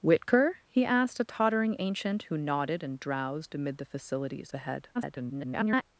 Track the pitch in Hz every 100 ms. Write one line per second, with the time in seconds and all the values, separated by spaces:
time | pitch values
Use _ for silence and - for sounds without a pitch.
0 | 160 170 - 247 294 370 _ 254 254 247
1 | 254 - 233 - 220 220 220 - 190 196
2 | 202 208 - 156 147 143 143 165 139 131
3 | 143 135 131 147 156 143 139 139 143 139
4 | - 135 135 139 - 139 135 135 - 247
5 | 143 139 123 139 135 - 214 254 -